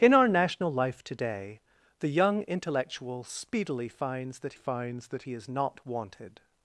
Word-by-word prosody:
In 240 +3 +12
our 260 -1 +11
national 175 -4 +4
life 130 -1 0
today 105 -2 -5 0.4
the 155 - 0
young 190 +7 +5
intellectual 130 -7 -2
speedily 145 - -3
finds 130 +1 -5
that 140 - -7
finds 120 -2 -5
that 135 -1 -7
he 130 -3 -7
is 115 +2 -11
not 135 +1 -1
wanted. 120 -6 -8
130 Hz, 155 wpm, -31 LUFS, 120-170 Hz, 0.4 s, In